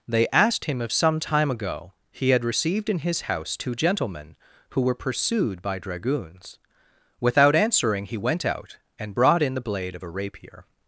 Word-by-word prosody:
They 115 -1 +2
asked 220 +2 +4
him 135 -6 -3
if 115 -2 -4
some 160 -1 +3
time 150 -2 +1
ago 95 -6 -6 0.2
he 130 - -3
had 125 -2 +4
received 175 - 0
in 195 -5 +1
his 170 +1 -2
house - - -3
two 125 -4 -5
gentlemen 95 - -2 0.3
who 135 - 0
were 125 0 +1
pursued 130 - -1
by 95 0 -4
dragoons; 90 - -6 0.6
without 140 +4 +6
answering 115 - +3
he 115 - -6
went 100 - -1
out - - -4 0.2
and 105 -2 -8
brought 150 +7 +5
in 130 -2 0
the 130 - -3
blade 95 -5 -5
of 90 - -12
a 90 - -8
rapier. 100 +3 -9
120 Hz, 180 wpm, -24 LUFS, 100-155 Hz, 0.6 s, without